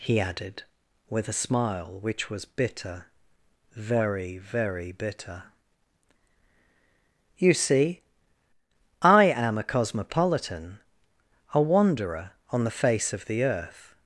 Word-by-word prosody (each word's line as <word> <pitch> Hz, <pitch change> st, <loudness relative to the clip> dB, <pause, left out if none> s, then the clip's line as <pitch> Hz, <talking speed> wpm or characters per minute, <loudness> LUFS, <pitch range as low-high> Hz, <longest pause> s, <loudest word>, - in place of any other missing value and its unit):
He 115 Hz, -3 st, +2 dB
added 95 Hz, 0 st, -6 dB, 0.5 s
with 110 Hz, 0 st, -3 dB
a 110 Hz, -, -1 dB
smile 95 Hz, -7 st, -3 dB
which 110 Hz, +1 st, -4 dB
was 105 Hz, -4 st, -8 dB
bitter, -, -, -6 dB, 0.7 s
very 105 Hz, -5 st, -2 dB
very 95 Hz, -4 st, -4 dB
bitter: 95 Hz, -2 st, -9 dB, 1.9 s
"You 180 Hz, -1 st, +6 dB
see 150 Hz, +4 st, +2 dB, 1.0 s
I 205 Hz, +4 st, +10 dB
am 115 Hz, -, +1 dB
a -, -, -4 dB
cosmopolitan, 115 Hz, -, -2 dB, 0.7 s
a 150 Hz, -, +5 dB
wanderer 150 Hz, -, +2 dB, 0.2 s
on 125 Hz, -1 st, -1 dB
the 115 Hz, -1 st, -4 dB
face 110 Hz, -3 st, +1 dB
of 95 Hz, -3 st, -8 dB
the 110 Hz, +4 st, -2 dB
earth." 135 Hz, -3 st, -4 dB
110 Hz, 105 wpm, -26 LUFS, 95-130 Hz, 1.9 s, I